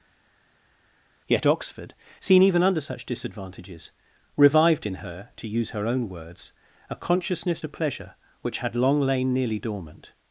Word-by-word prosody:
Yet - - +1
Oxford, - - -1 0.3
seen 185 -1 +6
even 180 -2 +5
under 185 -4 +3
such 145 - -8
disadvantages, 95 -7 -9 0.4
"revived 155 +1 +6
in 95 - -4
her," 95 +5 -11
to 110 - -8
use 115 +1 -2
her 105 0 -4
own 120 -2 -1
words, 85 -1 -12 0.4
"a - - -5
consciousness 175 -1 -1
to 155 - -6
pleasure 150 -2 -5 0.3
which - - -3
had - - -4
long 135 +4 +3
lain 130 -1 +1
nearly 125 -4 0
dormant." 100 -8 -9
130 Hz, 145 wpm, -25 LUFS, 105-155 Hz, 0.4 s, seen